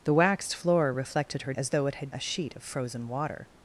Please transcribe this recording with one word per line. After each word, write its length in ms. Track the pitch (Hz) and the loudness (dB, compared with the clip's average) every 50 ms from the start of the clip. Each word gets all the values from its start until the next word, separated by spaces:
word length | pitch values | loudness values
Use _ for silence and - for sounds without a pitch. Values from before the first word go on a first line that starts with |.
| _ | _
The 100 | 156 147 | 4 6
waxed 420 | 156 170 190 202 - - - - | 6 6 6 4 0 -2 -8 -8
floor 360 | - - 175 175 170 156 135 | -2 2 4 6 6 4 4
reflected 520 | 127 131 139 - - 151 143 - - 139 | 2 0 -4 0 0 -2 -2 0 -4 -6
her 100 | - 135 131 | -4 -4 -4
as 140 | - 135 - | -4 -2 0
though 180 | - 151 139 | 0 2 2
it 80 | 139 - | 0 -2
had 160 | - 151 139 | -4 -8 -8
a 100 | 151 156 | -8 -8
sheet 360 | - - - - 160 120 - | -6 -4 -4 -4 -4 -6 -8
of 80 | - - | -12 -12
frozen 440 | - - 143 123 120 123 120 117 | -8 -6 -4 -4 -4 -6 -6 -6
water. 420 | 117 123 135 151 147 92 - - - - - | -4 -4 -2 -2 -4 -4 -8 -12 -18 -18 -20